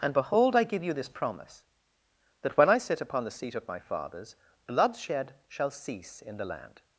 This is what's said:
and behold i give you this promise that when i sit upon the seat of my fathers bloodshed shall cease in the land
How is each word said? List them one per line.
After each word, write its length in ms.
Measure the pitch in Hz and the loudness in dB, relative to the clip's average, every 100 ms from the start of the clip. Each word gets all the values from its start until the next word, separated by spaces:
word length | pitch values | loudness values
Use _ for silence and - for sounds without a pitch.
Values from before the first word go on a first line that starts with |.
and 120 | 143 | 2
behold 420 | 139 131 208 254 | 0 4 4 6
i 80 | 240 | 4
give 200 | 226 196 | 2 -2
you 100 | 175 | -2
this 160 | 143 127 | -4 -6
promise 540 | - 127 85 - - _ _ _ _ _ _ _ _ | -4 -4 -4 -16 -20 _ _ _ _ _ _ _ _
that 160 | 135 - | 0 6
when 120 | 151 | 8
i 100 | 240 | 6
sit 240 | - 165 | 2 -4
upon 240 | 135 131 113 | -2 -4 -4
the 60 | |
seat 220 | - 127 | -8 -8
of 140 | 113 - | -8 -8
my 120 | 90 | -12
fathers 560 | - 85 71 82 107 - _ _ - | -6 -6 -6 -12 -16 -20 _ _ -4
bloodshed 680 | 123 233 233 - 143 135 - _ | 0 0 0 -6 -6 -6 -14 _
shall 220 | - 139 | -4 -4
cease 520 | - - 101 - - | -4 -10 -10 -12 -18
in 160 | - 104 | -14 -8
the 80 | 95 | -8
land 360 | 80 55 - _ | -8 -12 -20 _